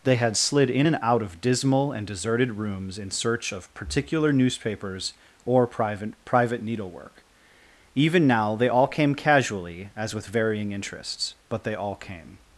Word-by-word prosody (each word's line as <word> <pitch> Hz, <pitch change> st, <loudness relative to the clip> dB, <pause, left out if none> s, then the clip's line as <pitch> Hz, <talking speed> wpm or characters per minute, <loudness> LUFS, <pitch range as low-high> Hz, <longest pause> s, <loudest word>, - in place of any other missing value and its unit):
They 130 Hz, -1 st, +5 dB
had 120 Hz, -3 st, +1 dB
slid 135 Hz, +5 st, +4 dB
in 135 Hz, +5 st, +3 dB
and 160 Hz, -2 st, +4 dB
out 115 Hz, 0 st, +3 dB
of 85 Hz, -6 st, -11 dB
dismal 135 Hz, +4 st, +2 dB
and 105 Hz, -7 st, -7 dB
deserted 115 Hz, +5 st, -1 dB
rooms 100 Hz, -2 st, -7 dB
in 100 Hz, -2 st, -10 dB
search 115 Hz, +3 st, -1 dB
of 90 Hz, -3 st, -12 dB
particular 150 Hz, -, 0 dB
newspapers 105 Hz, -8 st, -1 dB, 0.3 s
or 125 Hz, 0 st, +4 dB
private 110 Hz, -3 st, -4 dB
private 120 Hz, -2 st, +2 dB
needlework. 105 Hz, -5 st, -9 dB, 0.7 s
Even 160 Hz, +3 st, +5 dB
now 110 Hz, -3 st, +3 dB
they 125 Hz, +3 st, +3 dB
all 125 Hz, +2 st, +5 dB
came 145 Hz, 0 st, +1 dB
casually, 105 Hz, -, +1 dB
as 110 Hz, 0 st, -5 dB
with 110 Hz, -1 st, -7 dB
varying 105 Hz, -1 st, -1 dB
interests; 100 Hz, 0 st, -6 dB
but -, -, -6 dB
they 110 Hz, -, -3 dB
all 100 Hz, -2 st, -6 dB
came. 85 Hz, -6 st, -16 dB
115 Hz, 160 wpm, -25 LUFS, 100-130 Hz, 0.7 s, They